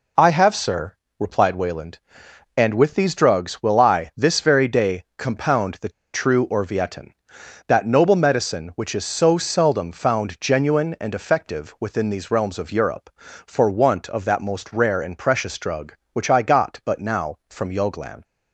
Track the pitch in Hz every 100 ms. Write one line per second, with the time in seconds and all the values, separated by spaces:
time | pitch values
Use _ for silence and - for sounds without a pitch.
0 | _ - 165 156 196 208 - 87 80 _
1 | _ _ 104 - 95 90 90 80 80 -
2 | _ - - - _ - 113 107 147 -
3 | 185 - 139 95 90 - 110 107 123 90
4 | 82 - 139 - 156 139 131 123 101 90
5 | _ - 135 110 - 131 95 - 107 _
6 | _ - 131 127 117 104 92 98 90 -
7 | - _ _ - - - - 117 104 131
8 | 170 190 147 123 - 85 82 104 110 101
9 | - - 165 170 - - 160 107 87 -
10 | 131 110 101 85 - 131 143 151 160 165
11 | 110 101 - 160 - 80 82 - 110 -
12 | 107 98 - 113 104 90 82 107 101 -
13 | - _ - - _ - 113 98 135 95
14 | - 113 98 101 101 98 - 107 117 92
15 | 82 87 - 131 90 - 98 78 76 _
16 | _ 123 - 131 113 143 98 - - -
17 | 104 107 78 76 _ - 95 95 101 85
18 | 65 53 _ _ _